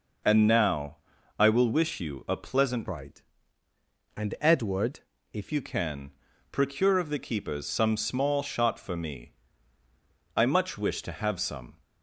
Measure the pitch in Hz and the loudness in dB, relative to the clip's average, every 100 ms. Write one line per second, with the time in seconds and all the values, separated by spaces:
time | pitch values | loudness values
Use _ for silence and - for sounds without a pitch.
0 | _ _ 107 107 107 113 104 78 73 - | _ _ 4 6 6 6 4 0 -6 -12
1 | _ _ _ - 107 110 120 135 165 - | _ _ _ 2 4 6 4 2 0 -2
2 | 78 67 - 95 - 131 135 120 92 78 | -6 -4 -4 -4 0 0 0 0 -4 -8
3 | 71 - _ _ _ _ _ _ _ _ | -10 -18 _ _ _ _ _ _ _ _
4 | _ - 104 - 151 156 107 95 120 - | _ -6 -4 0 2 2 2 0 0 -4
5 | _ _ _ 107 - 147 139 110 82 71 | _ _ _ -10 -4 -4 -2 -4 -2 -4
6 | 69 _ _ _ _ - 139 - 190 185 | -10 _ _ _ _ -2 -2 2 2 2
7 | 156 147 - 110 85 73 71 - 110 110 | -2 -6 -2 -4 -2 -6 -4 0 0 0
8 | - 127 143 143 - - 117 - - 87 | -2 -2 0 0 -2 0 0 -2 -6 -4
9 | 82 67 58 _ _ _ _ _ _ _ | -4 -8 -14 _ _ _ _ _ _ _
10 | _ _ _ - 120 170 185 - 101 - | _ _ _ 0 2 2 -2 -2 -2 -2
11 | - 80 107 90 - 69 60 - _ _ | -8 -4 -4 -4 -6 -8 -12 -20 _ _